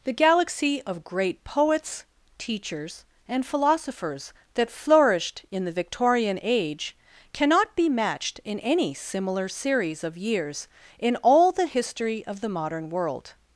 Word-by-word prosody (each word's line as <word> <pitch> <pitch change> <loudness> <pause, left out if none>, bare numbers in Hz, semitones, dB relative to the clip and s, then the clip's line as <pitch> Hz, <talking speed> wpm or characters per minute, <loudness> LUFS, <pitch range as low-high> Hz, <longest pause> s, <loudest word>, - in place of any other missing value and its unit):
The 260 - -3
galaxy 315 -1 +4
of 185 -7 -8
great 185 +1 -3
poets, 310 +2 0 0.3
teachers, 185 -8 -7 0.2
and 255 +2 -2
philosophers 280 - -1 0.2
that 235 -1 +1
flourished 275 - +4
in 190 -1 -4
the 175 - -4
Victorian 200 +4 +1
age 175 -9 -1 0.4
cannot 370 +9 +4
be 345 -2 +3
matched 220 - -1
in 210 -1 -6
any 280 - +1
similar 190 +5 -4
series 190 - -2
of 165 0 -6
years 175 -8 -3 0.3
in 235 +2 +1
all 320 +9 +7
the 365 -1 0
history 230 -5 -3
of 205 -1 -9
the 225 - -3
modern 160 -3 -5
world. 170 -4 -5
225 Hz, 135 wpm, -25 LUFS, 175-285 Hz, 0.4 s, all